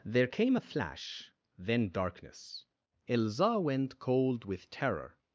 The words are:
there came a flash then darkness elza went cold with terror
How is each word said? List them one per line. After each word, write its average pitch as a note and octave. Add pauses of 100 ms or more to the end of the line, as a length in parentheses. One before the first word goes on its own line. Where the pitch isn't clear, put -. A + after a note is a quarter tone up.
there B2
came B3
a A#3+
flash - (260)
then A2
darkness - (420)
elza B2
went C3+
cold B2+
with F#2+
terror E2 (180)